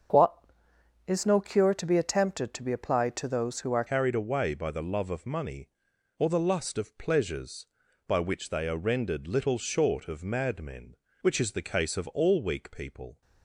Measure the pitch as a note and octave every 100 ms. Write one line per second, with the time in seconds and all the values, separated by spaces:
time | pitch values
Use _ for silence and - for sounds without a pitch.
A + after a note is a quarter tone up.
0 | _ - - - _ _ _ _ _ _
1 | - F#3 G#3 G3+ G3+ G3+ F#3+ G3 E3 F3
2 | - G3 F#3+ - B2 - B2+ A#2+ - B2+
3 | A#2+ - C3 A#2+ A#2 - C3 A#2+ A#2 C3+
4 | C3 A#2+ G#2+ C3+ F#2+ D2 D#2+ D#2 E2+ G#2
5 | F#2 F2 A#2 D#3 A#2+ C#2 C2 _ _ _
6 | _ _ D#3 E3+ E3+ F#3 - - G#2 -
7 | - D#3+ G2 D2 C2 - - _ _ _
8 | - F#2 F2 F#2+ - D#2+ E2 E2 G2 B2
9 | G#2 D#2 D2 A#2+ C#3 A#2+ - - C#3+ C#2
10 | - D#2 F#2 A#2+ C3 D#2+ D2+ B1+ A#1+ -
11 | _ _ F#3 - G#2+ F#2+ - F#2+ E2 -
12 | E2+ - E3+ F#3+ G2 C#2+ - - C#2 -
13 | B1+ - _ _